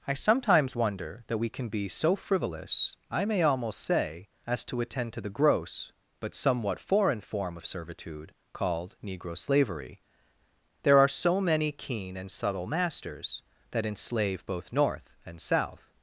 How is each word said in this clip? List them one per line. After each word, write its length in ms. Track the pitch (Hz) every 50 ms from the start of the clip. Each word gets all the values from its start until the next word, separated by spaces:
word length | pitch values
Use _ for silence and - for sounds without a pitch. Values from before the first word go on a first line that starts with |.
| _
I 60 | - 139
sometimes 600 | - - - 233 269 254 226 190 160 139 123 -
wonder 500 | 120 117 107 101 92 85 78 92 - -
that 100 | - 117
we 120 | 107 113 113
can 200 | - - 127 110
be 200 | 110 104 101 95
so 260 | - - - 165 190
frivolous, 800 | - - - 196 180 131 95 80 80 85 - - - - - - _ _ _
I 140 | - 131 190
may 180 | 214 214 190 165
almost 380 | 151 135 131 120 110 - -
say, 480 | - - 175 151 101 76 80 85 101 _ _ _ _
as 160 | - 123 - -
to 160 | - - 120
attend 320 | 117 - - 135 120 117 -
to 80 | 113
the 80 | 110 104
gross 640 | 98 - 147 151 123 90 82 - - - - - _ _ _ _ _ _
but 160 | - 104 -
somewhat 440 | - - 139 127 123 110 101 90 -
foreign 420 | - - 190 214 202 165 123 107
form 360 | - - - 101 95 90 85
of 80 | 87 -
servitude 680 | - - 90 82 80 82 - - 87 76 76 78 80 _ _ _ _ -
called 420 | - 104 92 85 82 87 95 - _ -
Negro 340 | 101 92 90 - 90 85
Slavery, 640 | - - - 135 147 139 107 87 76 67 67 - - _ _ _ _ _ _ _ _ _ _ _ _ _ _ _ _ -
there 140 | 143 143
are 120 | 139 139 131
so 320 | - - - 175 180 196
many 300 | 196 175 160 156 156 151
keen 440 | 143 - - - 123 107 95 92 92
and 160 | 92 92 95
subtle 360 | - - - 104 95 95 90
masters 760 | 101 143 175 180 170 - - - 85 76 73 - - - - _ _ _ _ _ _
that 140 | - 117 104
enslave 600 | 107 104 - - - 123 113 107 101 95 87 -
both 280 | - 95 87 - - 120
north 400 | 139 147 117 78 78 - - - _ _
and 160 | - 85 80
south. 480 | - - 165 156 107 67 73 - - _ _ _